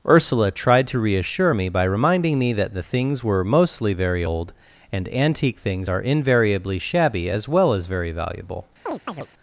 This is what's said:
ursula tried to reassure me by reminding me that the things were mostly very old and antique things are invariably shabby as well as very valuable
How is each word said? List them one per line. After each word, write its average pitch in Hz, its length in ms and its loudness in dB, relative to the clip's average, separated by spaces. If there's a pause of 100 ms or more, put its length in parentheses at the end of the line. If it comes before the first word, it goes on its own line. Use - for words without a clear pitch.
ursula 135 420 4
tried 123 380 2
to 127 120 -4
reassure 110 540 0
me 95 160 0
by 92 160 0
reminding 147 540 0
me 123 160 0
that 101 200 -2
the 92 80 -4
things 127 400 -2
were 98 220 0
mostly 117 480 2
very 90 320 0
old 82 320 -4 (400)
and 95 200 -4
antique 139 460 0
things 95 300 -4
are 92 140 0
invariably 113 800 0
shabby 110 500 -2
as 104 180 -4
well 165 240 2
as 92 140 -2
very 87 240 -4
valuable 85 580 -8 (760)